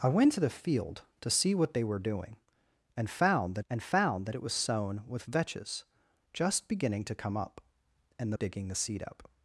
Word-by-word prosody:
I 130 - +6
went 270 - +7
the - - +4
field - - -2 0.2
to - - -5
see 190 +2 +6
what 165 -5 +2
they 120 - +1
were 105 -2 -1
doing, 105 +1 -4 0.6
and 110 -3 -3
found 175 - +3
that 105 - -4
and 115 -4 -4
found 185 - +3
that 110 - -5
it - - -6
was 115 - -3
sown 105 -4 0
with 125 -1 -7
vetches, 160 +7 -2 0.5
just 185 +4 +2
beginning 105 - -1
to 110 - -5
come 105 -1 -4
up, 95 -2 -6 0.6
and 110 -3 -2
digging 100 -2 -4
the 95 - -7
seed 100 0 -1
up. - - -15
110 Hz, 195 wpm, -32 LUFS, 100-165 Hz, 0.6 s, went